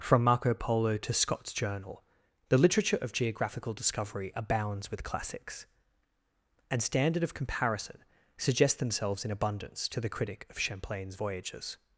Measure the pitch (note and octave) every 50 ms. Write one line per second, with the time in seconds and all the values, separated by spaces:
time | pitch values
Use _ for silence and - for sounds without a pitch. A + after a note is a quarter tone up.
0 | - - C3+ A#2+ A#2+ B2 A#2+ A#2+ - B2 A2+ - - - A#2 A2+ A2+ A2 G#2+ G#2+
1 | - - A#2 - - - D#3 - - - - - A#2+ G2+ G2+ G2 F#2+ G2 - -
2 | _ _ _ _ _ _ _ _ _ _ C3 C3 C3+ - - G#3+ G3+ - - -
3 | - A#2 - - B2 A2+ G#2+ - A2+ G#2 - A#2+ - A#2 G#2+ - - - - -
4 | G#2 - - G2+ F#2+ F#2+ - A2 G#2+ - A2+ A2 G#2 G#2 G2+ G2+ G2 - - -
5 | - - - E2+ - - - - _ - - - - _ _ _ _ _ _ _
6 | _ _ _ _ _ _ _ _ _ _ _ _ _ _ C3+ A#2+ - - - C3+
7 | C3+ D#3+ E3 E3+ E3 D#3+ - - C#3 - - - C3 A#2 A2 G#2 - - - -
8 | - _ _ _ _ _ _ - - - B2+ - C#3 C#3 - - C3 A#2+ G#2+ -
9 | A2 G2+ G2+ - - A2 G#2 G2+ A2 G#2+ G#2 G2+ - - - - - - - B2+
10 | A2+ G#2+ - - A2+ G2+ G2 - - _ - - - - G#2+ F#2+ - - G#2+ G2
11 | F#2+ F#2+ F#2 - G#2+ G#2 F#2+ F#2 F2 - - - - - - _ _ _ _